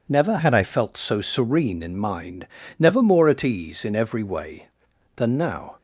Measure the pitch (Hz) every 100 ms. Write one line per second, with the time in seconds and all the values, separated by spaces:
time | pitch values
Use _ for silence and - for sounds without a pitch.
0 | - 143 165 202 160 117 92 139 110 -
1 | - 107 - - 117 156 135 87 82 92
2 | 104 90 87 90 - - - - 160 220
3 | 226 175 156 139 139 101 80 80 110 104
4 | 113 117 101 85 78 - - _ _ _
5 | _ - 117 131 165 80 - -